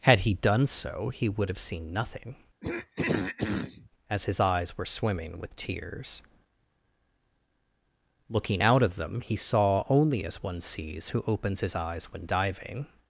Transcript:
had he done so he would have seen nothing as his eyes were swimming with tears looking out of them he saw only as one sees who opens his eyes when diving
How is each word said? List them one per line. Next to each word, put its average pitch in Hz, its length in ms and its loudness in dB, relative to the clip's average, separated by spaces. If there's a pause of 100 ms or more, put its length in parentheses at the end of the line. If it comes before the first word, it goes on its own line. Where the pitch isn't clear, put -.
had 117 200 8
he 107 120 2
done 110 320 2
so 98 440 0
he 123 200 -2
would 101 200 -2
have 98 100 -4
seen 82 340 -2
nothing - 420 -6 (1700)
as 101 160 0
his 98 140 0
eyes 90 380 2
were 87 80 -6
swimming 85 540 -2
with - 160 -12
tears - 680 -6 (2000)
looking 101 340 0
out 123 220 6
of 92 140 0
them 90 240 -6
he 107 160 -2
saw 98 520 4
only 139 360 4
as - 180 -4
one 87 180 -4
sees 82 480 0
who 117 180 0
opens 101 340 0
his 95 140 0
eyes 82 380 -4
when 85 140 -10
diving 95 600 -2 (240)